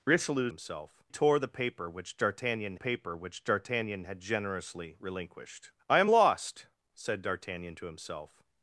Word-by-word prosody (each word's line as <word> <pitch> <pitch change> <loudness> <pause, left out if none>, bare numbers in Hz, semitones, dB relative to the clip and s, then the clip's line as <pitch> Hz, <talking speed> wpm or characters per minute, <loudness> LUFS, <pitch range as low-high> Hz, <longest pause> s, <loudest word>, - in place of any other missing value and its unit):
Richelieu 150 -5 +4
himself 120 - -10
tore 150 0 +4
the 130 - -2
paper 120 -9 -4
which 90 +1 -11
D'Artagnan 105 -2 -1
paper 90 -4 -4
which 90 +1 -11
D'Artagnan 105 -2 -1
had 95 +1 -11
generously 90 -5 -4
relinquished. 95 -3 -10 0.2
"I - - +8
am 195 +3 +6
lost!" 225 -2 +6 0.3
said - - -4
D'Artagnan 85 -3 -6
to - - -10
himself. 80 -2 -12
100 Hz, 140 wpm, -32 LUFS, 90-125 Hz, 0.3 s, I